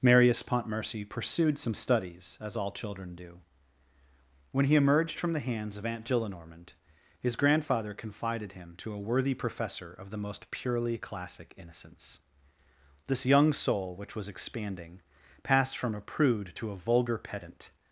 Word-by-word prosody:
Marius 125 -1 +8
Pontmercy 110 -3 -2
pursued 145 +7 +1
some 115 -2 -1
studies, 90 -8 0
as 105 +2 -4
all 100 -2 -2
children 95 -3 -7
do. 85 0 -14 1.2
When 135 +1 +3
he 145 - +4
emerged 150 +2 +5
from 170 -1 0
the 155 - 0
hands 110 -6 -4
of 105 - -9
Aunt 115 -1 -3
Gillenormand, 85 -9 -3 0.5
his 125 -1 0
grandfather 145 -7 +3
confided 110 -1 -5
him 85 -2 -14
to 110 +3 -7
a 105 - -6
worthy 130 +5 +1
professor 100 -8 -5
of 95 +1 -12
the 105 - -7
most 105 0 -6
purely 120 -2 -1
classic - - -9
innocence. 85 -6 -8 0.9
This 135 -2 +2
young 140 +3 +8
soul 95 -9 0
which 100 +4 -10
was 100 -2 -5
expanding 95 -3 -5 0.4
passed 135 0 +4
from 120 -3 -2
a 105 - -6
prude 105 - +1
to 110 -2 -5
a 100 - -6
vulgar 120 +5 +2
pedant. - - -10
110 Hz, 155 wpm, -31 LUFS, 100-125 Hz, 1.2 s, Marius